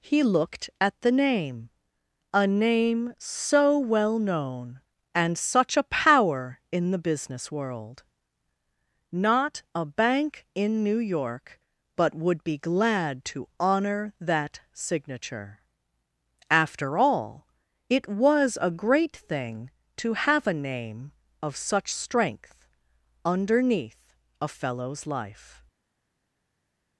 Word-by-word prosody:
He 295 0 +2
looked 170 - 0
at 195 0 +2
the 240 - +4
name; 185 - +1 0.6
a 200 0 +5
name 230 +3 +2
so 290 -1 +3
well 225 -4 +2
known 130 - -4 0.3
and 170 0 +1
such 255 - +2
a 290 - +5
power 160 - +4
in 175 +1 -1
the 190 - 0
business 150 -7 -5
world! 125 -5 -9 1.1
not 225 - +1
a 170 0 -2
bank 250 - 0
in 210 +2 0
New 210 +2 +1
York 140 - -5 0.4
but - - +2
would 165 0 -1
be 155 -3 -3
glad 170 - 0
to 135 -3 -8
honor 205 +3 0
that 155 -4 -2
signature; 125 - -7 0.9
after 155 -2 +3
all 270 +5 +1 0.4
it 255 +1 +2
was 270 +4 +3
a 175 - +1
great 265 - +2
thing 120 -6 -7 0.3
to 230 -1 -2
have 295 -1 +3
a 200 - +2
name 130 -2 -8 0.3
of 150 -3 -6
such 200 -2 -1
strength - - -3 0.6
underneath 195 - 0 0.3
a - - -1
fellow's 125 +4 -7
life. 105 - -9
180 Hz, 110 wpm, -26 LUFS, 140-230 Hz, 1.1 s, a